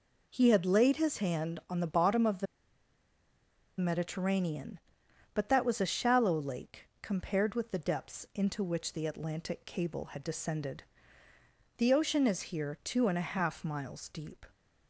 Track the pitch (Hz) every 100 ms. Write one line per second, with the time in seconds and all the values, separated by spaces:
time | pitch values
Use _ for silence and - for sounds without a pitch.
0 | _ _ _ - 247 208 180 202 262 277
1 | 311 - 185 165 160 165 - 180 170 170
2 | 180 233 226 190 196 _ _ _ _ _
3 | _ _ _ _ _ _ _ - 180 170
4 | 175 - 185 190 175 147 - 170 _ _
5 | _ _ _ - - 269 247 220 190 -
6 | 240 247 220 160 139 127 - - - _
7 | - 190 - 196 208 240 226 180 165 147
8 | - - - - 196 - 185 170 - 160
9 | 156 - 156 156 - 170 - - 170 147
10 | - 139 147 - - 156 139 143 - _
11 | _ - - _ _ _ _ - 240 269
12 | 311 302 254 185 - 160 147 - - 247
13 | 233 175 165 190 165 - 160 147 131 -
14 | - - 151 - - _ _ _